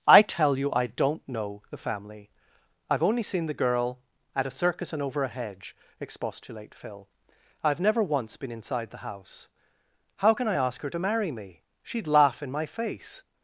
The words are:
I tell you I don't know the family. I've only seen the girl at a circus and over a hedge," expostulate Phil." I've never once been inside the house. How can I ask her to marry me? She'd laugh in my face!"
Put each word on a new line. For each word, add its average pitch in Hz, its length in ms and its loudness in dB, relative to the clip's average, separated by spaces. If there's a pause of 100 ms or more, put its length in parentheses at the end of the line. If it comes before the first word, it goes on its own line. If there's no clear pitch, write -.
I 170 140 12
tell 147 360 2
you 139 160 0
I 127 140 0
don't 147 400 0
know 104 440 -6
the 143 60 -10
family. 104 520 -8 (600)
I've 135 120 2
only 226 200 2
seen 170 240 -2
the 151 80 -4
girl 123 460 0 (340)
at 135 120 0
a 127 40 -4
circus 175 420 -2
and 147 80 -4
over 139 220 -2
a 127 60 0
hedge," 107 480 -8 (240)
expostulate 110 720 -10
Phil." 101 320 -14 (560)
I've 147 180 2
never 214 220 2
once 143 340 -2
been 127 140 -6
inside 117 400 -4
the 104 80 -14
house. 104 480 -12 (680)
How 220 180 4
can 233 160 0
I 196 80 0
ask 127 280 0
her 143 80 -4
to 170 80 -6
marry 202 340 -2
me? 98 300 -12 (200)
She'd 202 240 -6
laugh 151 360 6
in 131 80 -6
my 151 160 -4
face!" - 580 -8 (180)